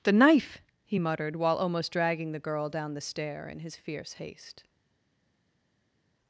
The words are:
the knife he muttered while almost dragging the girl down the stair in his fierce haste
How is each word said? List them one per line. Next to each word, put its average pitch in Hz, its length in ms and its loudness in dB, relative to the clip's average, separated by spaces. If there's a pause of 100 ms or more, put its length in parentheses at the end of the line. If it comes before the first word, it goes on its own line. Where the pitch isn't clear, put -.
the 196 100 4
knife 269 480 6 (220)
he - 140 -4
muttered 160 400 -2
while 165 220 2
almost 170 340 -2
dragging 165 400 0
the 156 80 -8
girl 151 300 -4
down 151 240 -6
the 143 80 -8
stair 151 460 -8
in 151 120 -12
his 160 160 -12
fierce - 380 -12
haste - 500 -16 (1700)